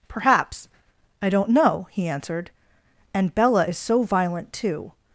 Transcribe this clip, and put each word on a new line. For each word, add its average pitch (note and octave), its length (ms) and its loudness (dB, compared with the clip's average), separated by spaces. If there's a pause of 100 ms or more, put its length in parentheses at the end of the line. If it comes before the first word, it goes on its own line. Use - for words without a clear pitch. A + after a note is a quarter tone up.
"Perhaps. A3+ 600 0 (540)
I G3+ 80 -2
don't G3 200 2
know," A#3 420 4
he F3+ 160 -4
answered. E3 440 -8 (640)
"And F#3+ 220 -2
Bella A3 320 4
is F3 140 -4
so A#3 260 0
violent, F3+ 500 -2
too. E3+ 400 -6 (220)